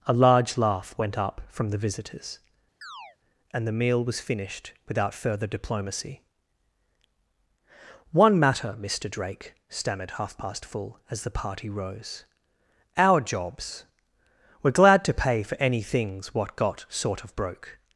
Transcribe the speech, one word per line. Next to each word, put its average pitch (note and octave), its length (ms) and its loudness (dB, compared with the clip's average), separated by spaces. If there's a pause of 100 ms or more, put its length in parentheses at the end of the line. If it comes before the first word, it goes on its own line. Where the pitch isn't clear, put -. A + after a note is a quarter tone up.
A C3 60 2
large B2 440 6
laugh G#2 400 0
went G#2 180 -2
up G2+ 320 -4
from A2 220 -4
the G#2 80 -2
visitors, - 640 -8 (1120)
and A2+ 140 -2
the G#2+ 60 0
meal A#2+ 320 2
was A#2 160 -4
finished - 520 -8 (160)
without G#2 240 0
further G#2+ 360 -2
diplomacy. G2+ 720 -6 (1900)
"One G3+ 260 8
matter, B2+ 380 2
Mister G#2 320 -6
Drake," - 480 -8 (140)
stammered G2 420 -6
Half - 240 -6
past - 300 -10
Full, G#2 340 -10 (100)
as A2 140 -8
the A2+ 80 -6
party G#2 380 -6
rose. G2+ 560 -8 (720)
"Our F#3 220 8
jobs. - 640 -6 (800)
We're C#3 80 4
glad G3 320 8
to - 100 0
pay A#2 300 0
for - 160 -6
any B2 240 2
things G2 500 -4
what G#2+ 220 -2
got - 340 -2
sort - 340 -4
of - 140 -12
broke." - 440 -8 (160)